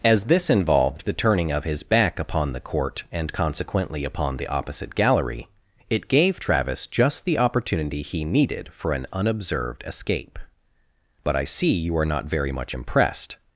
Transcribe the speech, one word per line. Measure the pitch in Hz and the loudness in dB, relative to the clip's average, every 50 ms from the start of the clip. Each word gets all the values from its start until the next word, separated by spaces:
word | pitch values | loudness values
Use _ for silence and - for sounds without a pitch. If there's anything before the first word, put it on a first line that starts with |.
| - | 6
As | 113 113 107 101 | 6 4 4 4
this | 117 165 185 - - | 4 4 4 6 4
involved | 127 101 90 78 73 67 65 69 71 - - | 4 4 4 4 4 4 4 2 0 -4 -6
the | 104 - | -6 -4
turning | - - 113 104 90 85 80 | 0 2 2 2 2 2 0
of | 73 73 - | -2 -2 -2
his | 80 76 78 - | -2 -2 -2 0
back | - 110 117 110 87 - | 2 2 2 2 2 0
upon | - 78 - - 82 76 71 64 | -4 -6 -2 -2 -2 -2 -2 -4
the | 64 | -6
court | - - - 76 67 - - - - _ | -8 -4 -2 -2 -2 -2 -4 -8 -10 _
and | - 85 80 78 | -6 -6 -6 -4
consequently | - - 87 78 76 - - - - 98 92 - 78 73 71 | -2 -2 -2 0 0 -2 -4 0 0 -2 -2 -2 -4 -6 -6
upon | 69 - - 78 69 67 | -4 -2 -2 -2 -2 -2
the | 64 - | -4 -6
opposite | - 69 69 - - - - - 55 - | -4 -4 -4 -4 -2 -4 -4 -4 -2 -2
gallery, | - 101 120 131 - 69 60 - 113 - _ _ _ _ _ _ _ _ _ | 0 2 4 4 2 0 -2 -6 -8 -12 _ _ _ _ _ _ _ _ _
it | 113 107 - | -4 -4 -2
gave | _ 131 143 175 190 180 - | _ 2 4 4 2 0 -2
Travis | - - 82 69 64 64 65 - - | -2 0 0 0 0 -2 -2 -4 -4
just | - - - 117 139 - - - | -4 2 2 2 4 2 0 -2
the | 185 156 | -2 0
opportunity | - 123 120 - 123 - - - 82 76 76 - 73 | 2 0 0 0 -2 -2 0 -2 -2 -2 -2 -4 -6
he | 73 - - 80 76 | -6 -4 -4 -4 -2
needed | 78 95 143 147 - - - - - | 2 2 2 2 2 0 -8 -8 -12
for | - - - 82 71 | -12 -6 -2 -2 -2
an | 67 65 - | -2 -4 -6
unobserved | - 92 98 110 113 110 98 - 78 67 60 60 57 - - | -4 -2 0 0 0 -2 -2 -2 -2 -2 -2 -4 -6 -8 -8
escape. | - - - - - 95 73 - - _ - - - _ _ _ _ _ _ _ _ _ _ _ _ _ _ _ | -4 -4 -2 0 0 -2 -2 -4 -8 _ -12 -12 -12 _ _ _ _ _ _ _ _ _ _ _ _ _ _ _
But | - 69 | 0 0
I | 67 71 | 0 0
see | - - - 180 170 | 0 0 2 2 2
you | 117 87 82 82 82 | 2 2 0 0 0
are | 80 78 | 2 2
not | 78 76 69 - | 2 0 -2 -2
very | 76 82 76 69 69 | -2 -2 -2 0 -2
much | 67 64 64 - - | -2 -4 -6 -6 -6
impressed | 64 62 - - 139 120 62 - - - - - _ _ _ _ | -8 -8 0 2 2 2 2 2 -2 -2 -2 -4 _ _ _ _